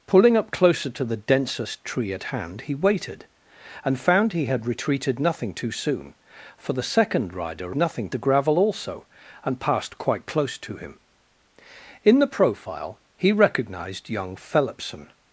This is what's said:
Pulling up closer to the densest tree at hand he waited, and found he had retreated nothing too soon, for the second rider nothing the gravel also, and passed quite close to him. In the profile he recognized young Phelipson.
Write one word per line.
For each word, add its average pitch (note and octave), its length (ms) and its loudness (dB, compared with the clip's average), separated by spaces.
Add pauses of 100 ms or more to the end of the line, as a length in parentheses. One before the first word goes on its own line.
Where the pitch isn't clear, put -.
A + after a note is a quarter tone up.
Pulling A3+ 300 6
up A3 160 0
closer F3 380 2
to B2+ 160 -4
the A2+ 120 -2
densest B2 680 0
tree G#2 300 -4
at F#2 120 -8
hand G2 360 -6
he C#3+ 140 -6
waited, F3+ 500 -2 (600)
and C3+ 140 2
found G3+ 340 4
he E3 120 0
had A#2+ 200 -2
retreated C3 540 -2
nothing C3+ 340 -2
too A#2 180 -6
soon, E2+ 440 -4 (420)
for - 160 -6
the B2+ 100 -2
second D3 500 0
rider F2 420 -6
nothing D#3 360 -2
the C3 80 -4
gravel C#3 400 2
also, F#3+ 480 -2 (380)
and C3+ 160 -4
passed - 380 -2
quite G#2+ 280 -2
close C#3+ 320 -4
to - 200 -12
him. D#2+ 200 -14 (1040)
In A3+ 160 8
the C#4+ 80 4
profile F2+ 720 -2 (180)
he F#3+ 160 2
recognized F#2+ 760 0
young F#2+ 260 -6
Phelipson. - 760 -4 (220)